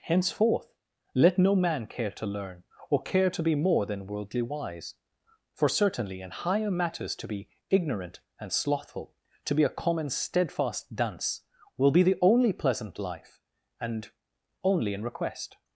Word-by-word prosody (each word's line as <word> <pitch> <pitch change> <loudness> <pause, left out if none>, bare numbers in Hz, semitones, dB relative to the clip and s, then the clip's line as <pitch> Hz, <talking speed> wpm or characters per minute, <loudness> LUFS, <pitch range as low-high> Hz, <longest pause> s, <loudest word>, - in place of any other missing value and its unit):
Henceforth 185 +6 +2 0.5
let 175 +1 +6
no 195 +2 +6
man 170 - +1
care 115 -1 -4
to 110 - -7
learn, 100 -3 -6 0.3
or 140 -2 +2
care 185 +6 +3
to 170 - -4
be 165 0 +3
more 155 - +3
than 100 -2 -6
worldly 105 +3 -4
wise; 145 +5 -6 0.6
for - - +2
certainly 120 - 0
in 95 -1 -11
higher 205 - -1
matters 175 -2 -2
to - - -8
be 100 -1 -7 0.2
ignorant 130 - 0 0.2
and - - -9
slothful, - - -2 0.3
to 145 - +1
be 155 +1 +4
a - - +4
common, 165 -3 -2
steadfast 180 +6 -1
dunce, - - -2 0.4
will 140 - +5
be 175 - +7
the 185 0 +4
only 225 +5 +6
pleasant 125 - -2
life, 90 -5 -8 0.4
and 115 -2 -5 0.5
only 175 - +2
in 100 - -7
request. 120 0 -6
145 Hz, 155 wpm, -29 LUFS, -, 0.6 s, be